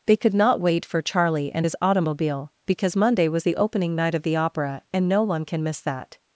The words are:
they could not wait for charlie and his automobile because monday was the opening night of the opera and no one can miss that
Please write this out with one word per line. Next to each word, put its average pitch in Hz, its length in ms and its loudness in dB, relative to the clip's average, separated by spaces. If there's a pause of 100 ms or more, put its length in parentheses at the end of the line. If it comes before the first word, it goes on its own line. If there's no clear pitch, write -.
they 220 100 6
could 214 160 2
not 208 260 4
wait 170 260 0
for 165 160 -2
charlie 160 500 0
and 165 140 -2
his 165 180 -2
automobile 156 720 0 (140)
because 185 280 -2
monday 196 340 2
was 165 160 -2
the - 140 0
opening 185 380 0
night 165 200 0
of 160 80 -2
the 160 140 0
opera 151 460 -4 (100)
and 185 160 0
no 196 140 2
one 170 220 -2
can 160 180 -4
miss 156 180 -4
that - 380 -8 (160)